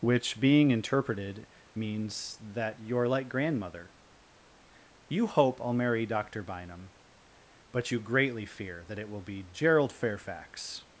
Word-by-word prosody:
"Which, 120 -1 +2
being 145 +2 +8
interpreted, 110 -3 -1 0.3
means 110 -1 -5
that 110 +1 -5
you're 120 +2 0
like 130 +1 0
grandmother. 120 - -2 1.2
You 220 +10 +1
hope 135 -9 +4
I'll 120 - -2
marry 120 -2 +1
Doctor 105 -1 -3
Bynum, 90 -1 -12 0.8
but 125 0 -2
you 120 - +1
greatly 120 0 +2
fear 95 -5 -11
that 105 0 -9
it 105 0 -9
will 105 -1 -9
be 95 0 -11
Gerald 150 - +4
Fairfax!" 105 -4 -6
110 Hz, 130 wpm, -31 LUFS, 105-125 Hz, 1.2 s, being